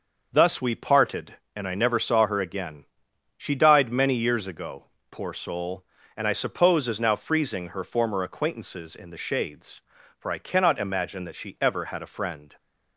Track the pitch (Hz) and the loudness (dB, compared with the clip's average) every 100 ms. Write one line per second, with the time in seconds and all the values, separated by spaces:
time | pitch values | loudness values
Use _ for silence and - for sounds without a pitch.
0 | _ _ _ 143 170 - 127 113 - 143 | _ _ _ 4 6 4 -2 -4 4 4
1 | 127 85 78 - _ 104 98 92 120 117 | 4 0 -10 -20 _ -8 -6 0 2 2
2 | - 117 104 101 90 98 85 73 _ _ | 2 4 4 2 -2 -4 -6 -10 _ _
3 | _ _ _ _ - 139 156 147 123 123 | _ _ _ _ -6 4 6 6 4 2
4 | 135 123 117 120 95 85 82 69 _ _ | 2 2 0 0 -4 -8 -10 -10 _ _
5 | _ - 95 85 - 87 87 92 _ _ | _ -8 -8 -6 -6 -6 -6 -8 _ _
6 | _ - 107 104 - - 180 165 123 107 | _ -4 -2 -2 -4 4 4 4 0 0
7 | 113 104 - 156 135 98 87 98 90 117 | 2 0 0 -2 -2 -4 -6 -8 -4 0
8 | 113 101 90 - 156 120 101 90 82 - | 0 0 -4 -2 -4 -4 -10 -10 -10 -12
9 | 87 85 - 135 90 76 - - _ _ | -14 -10 -4 -2 -4 -8 -20 -20 _ _
10 | - _ 98 85 - 185 185 135 98 95 | -20 _ -6 -6 -2 2 2 2 -2 -2
11 | 87 98 87 80 101 - 135 95 85 87 | -4 -6 -10 -10 -12 -2 0 0 -6 -8
12 | 82 - 95 76 73 - _ _ _ | -10 -6 -6 -6 -16 -20 _ _ _